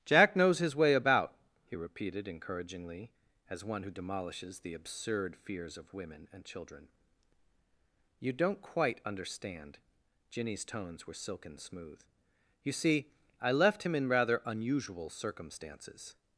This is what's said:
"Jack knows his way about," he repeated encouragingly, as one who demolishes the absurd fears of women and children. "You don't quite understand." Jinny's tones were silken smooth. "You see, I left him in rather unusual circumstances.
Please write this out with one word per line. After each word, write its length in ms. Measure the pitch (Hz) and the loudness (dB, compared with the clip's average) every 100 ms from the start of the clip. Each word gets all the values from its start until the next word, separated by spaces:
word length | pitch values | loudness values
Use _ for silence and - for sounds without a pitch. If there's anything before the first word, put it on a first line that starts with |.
"Jack 320 | - 151 202 | 8 10 10
knows 240 | 190 185 165 | 8 6 6
his 160 | 170 | 0
way 200 | 139 156 | 4 6
about," 420 | 139 131 127 85 _ _ _ _ | 6 6 4 4 _ _ _ _
he 80 | |
repeated 520 | 87 82 - 101 95 101 | -8 -8 -6 -6 -4 -8
encouragingly, 840 | 82 - 90 87 90 87 85 - _ _ _ _ | -10 -6 -6 -6 -10 -10 -10 -12 _ _ _ _
as 120 | 90 | -10
one 200 | 101 104 | -6 -6
who 100 | 95 | -6
demolishes 680 | 95 90 98 87 - 92 92 | -8 -6 -4 -6 -8 -12 -10
the 120 | 90 | -10
absurd 640 | 82 - - - 107 95 | -10 -10 -8 -2 -2 -2
fears 420 | - - 92 85 82 | -8 -8 -8 -8 -12
of 160 | 78 | -12
women 360 | 98 82 76 80 | -12 -10 -14 -16
and 140 | 98 | -18
children. 440 | - 92 82 71 76 _ _ _ _ _ _ _ _ _ _ _ _ _ | -14 -12 -12 -16 -20 _ _ _ _ _ _ _ _ _ _ _ _ _
"You 140 | 127 | -6
don't 280 | 127 175 196 | 2 0 0
quite 400 | - 170 139 - 107 | -6 0 0 0 -6
understand." 720 | 98 90 - 104 85 73 - _ _ _ _ _ | -6 -8 -8 -8 -10 -14 -18 _ _ _ _ _
Jinny's 380 | - 117 98 - | -4 -4 -4 -6
tones 400 | 113 90 85 - | -6 -8 -10 -12
were 80 | |
silken 420 | 80 - 92 85 73 | -10 -8 -8 -10 -16
smooth. 460 | - 90 80 71 _ _ _ _ _ _ | -12 -12 -12 -16 _ _ _ _ _ _
"You 100 | 139 | -6
see, 420 | 139 165 151 - _ _ _ | 0 4 2 0 _ _ _
I 120 | 123 | 2
left 320 | 135 196 202 | 6 6 4
him 120 | 175 | -2
in 140 | 156 131 | 0 4
rather 340 | 123 117 117 117 | 4 4 2 0
unusual 640 | 110 117 143 107 87 80 | -4 0 0 -2 -8 -10
circumstances. 1040 | - 110 - 80 - 78 73 - - - - _ | -6 -8 -6 -14 -12 -12 -12 -16 -16 -18 -20 _